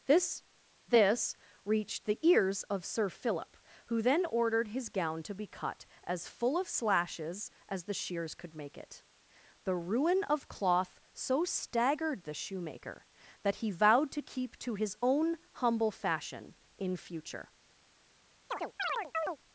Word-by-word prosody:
This 335 +6 +5 0.4
this 225 -1 +6 0.3
reached 215 0 -1
the 210 0 0
ears 200 - +5
of 195 -3 -3
Sir 215 +4 0
Philip, 185 - -3 0.3
who 230 -1 +1
then 275 +10 +4
ordered 230 -5 +2
his 245 +2 -4
gown 160 -4 -2
to 200 - -7
be 210 +1 -7
cut - - -7 0.2
as 180 0 -4
full 250 +7 0
of 370 0 -1
slashes 175 - 0 0.2
as 190 -4 -4
the 205 - -3
shears 170 -4 -3
could 170 -1 -13
make 145 -2 -10
it. - - -14 0.6
The 185 - 0
ruin 260 - +2
of 300 -6 0
cloth 180 -1 +1
so 270 +6 +1
staggered 285 - +1
the 150 - -7
shoemaker 170 -1 -7 0.4
that 200 -1 +1
he 220 -2 -2
vowed 220 - +6
to 295 - -3
keep 255 -3 -6
to 240 -3 -3
his 205 -1 -2
own 305 +7 +3 0.2
humble 230 -3 +2
fashion - - -3 0.2
in 185 -2 -2
future. 165 -3 -10
215 Hz, 140 wpm, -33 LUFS, 185-255 Hz, 0.6 s, this